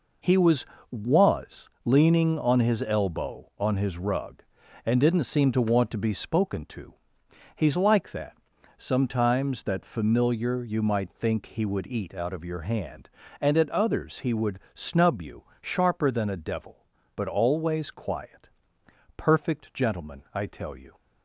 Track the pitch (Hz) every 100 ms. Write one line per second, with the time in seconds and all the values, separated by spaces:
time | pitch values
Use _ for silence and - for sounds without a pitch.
0 | _ _ - 190 175 147 - - _ 113
1 | 110 151 190 78 - - - _ 117 135
2 | 160 165 165 160 123 123 120 110 110 107
3 | 98 82 69 - - _ 104 98 101 85
4 | 98 90 57 - _ _ _ - - 123
5 | 147 170 131 151 139 127 113 120 120 104
6 | 110 101 - 170 196 87 78 - - _
7 | _ _ _ - - - 156 156 196 214
8 | - 90 76 _ _ _ - _ - 131
9 | 131 127 120 123 139 127 - 95 - -
10 | 107 117 120 117 120 123 120 110 107 104
11 | 98 _ 113 110 - - 107 98 95 120
12 | 92 90 87 90 87 87 82 113 76 -
13 | - _ - - 143 151 156 175 220 120
14 | 71 - 123 113 107 95 _ - - 165
15 | 175 110 76 120 _ _ - - 180 -
16 | 143 117 104 95 78 82 - - _ _
17 | _ - 95 90 117 160 160 160 151 -
18 | - 78 - - _ _ _ _ - _
19 | _ - - 156 - 151 - - 120 98
20 | 78 71 - 101 104 - 85 69 67 _
21 | _ _